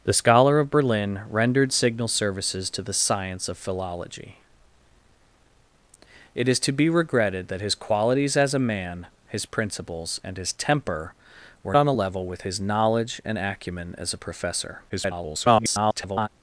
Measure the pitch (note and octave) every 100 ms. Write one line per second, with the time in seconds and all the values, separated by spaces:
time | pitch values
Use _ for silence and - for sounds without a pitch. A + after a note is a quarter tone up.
0 | - G2+ - A#2 C#3 D3 C#3+ D3 C3+ A2
1 | G2+ G2 G#2+ G#2+ A#2 B2+ C3+ - B2 A2+
2 | A#2 - G#2 F#2+ - F#2+ F#2 - F#2+ F#2+
3 | - G#2 F#2+ F#2 - F#2 - F#2 F#2 F2
4 | D#2+ - - - _ _ _ _ _ _
5 | _ _ _ _ _ _ _ _ _ -
6 | - - - - B2 B2 - C#3 D#3 E3
7 | E3 B2 G#2 F#2 F2+ F#2 G2+ - - G#2
8 | A2+ C3 C#3+ C#3+ C#3 C#3 B2 G#2 F2+ F2
9 | E2+ _ _ G#2 - - G#2 - F2 E2
10 | E2 - - F#2+ F2+ - - D3 - E2
11 | - - - - - - - C#3+ D3 B2+
12 | F#2+ F#2 F#2 F2+ G2 F#2+ G2 G#2+ A2 A2+
13 | A#2 - - G#2+ G2 G2+ - F2 E2+ -
14 | E2+ F2 - D#2+ F2 - - - - G2
15 | G2 F2+ E2 D#2 B2 A2+ G#2+ G2+ G#2+ -
16 | F#2+ G2 G#2+ _